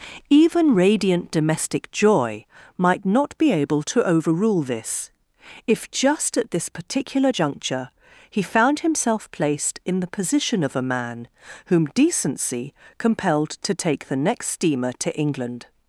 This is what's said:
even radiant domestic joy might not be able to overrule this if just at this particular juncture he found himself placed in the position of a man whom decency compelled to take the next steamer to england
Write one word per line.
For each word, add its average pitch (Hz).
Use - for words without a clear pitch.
even 311
radiant 185
domestic 156
joy 131
might 180
not 240
be 311
able 147
to -
overrule 170
this 123
if -
just -
at -
this -
particular -
juncture 139
he 202
found 240
himself 254
placed -
in 185
the 180
position 208
of 131
a 131
man 120
whom 170
decency 143
compelled 175
to -
take -
the 139
next 175
steamer 127
to -
england 131